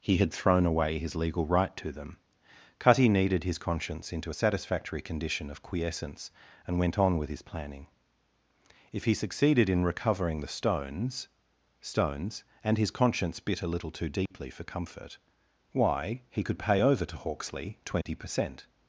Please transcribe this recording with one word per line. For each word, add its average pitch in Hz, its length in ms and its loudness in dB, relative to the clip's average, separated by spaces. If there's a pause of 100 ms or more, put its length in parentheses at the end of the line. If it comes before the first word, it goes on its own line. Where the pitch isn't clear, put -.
he 95 160 4
had 87 160 4
thrown 92 320 4
away 80 320 2
his 78 180 -6
legal 82 300 0
right 90 320 2
to 78 140 -8
them. 73 260 -12 (640)
Cutty 123 280 8
kneaded 95 360 4
his 87 160 -2
conscience 82 520 -4
into 82 200 -4
a 78 100 -8
satisfactory 95 640 -2
condition 78 500 -6
of - 120 -14
quiescence 82 680 -6 (340)
and 90 140 0
went 87 180 2
on 92 200 4
with 76 120 -2
his 73 140 -8
planning. 73 460 -10 (1040)
If 101 120 -6
he 110 100 4
succeeded 120 540 4
in 90 160 4
recovering 87 560 0
the 73 60 -6
stones 87 800 -4 (540)
stones 80 640 -4 (180)
and 110 140 2
his 107 140 0
conscience 110 480 0
bit - 240 -4
a 92 40 -4
little 85 240 -4
too 82 180 -4
deeply 76 420 -4
for - 120 -16
comfort - 560 -10 (540)
why, 95 580 0
he 98 140 -2
could - 140 -2
pay 101 220 4
over 120 240 4
to 78 120 -12
Hawksley 76 680 -8
twenty - 280 -2
per - 140 -10
cent. 73 400 -6 (220)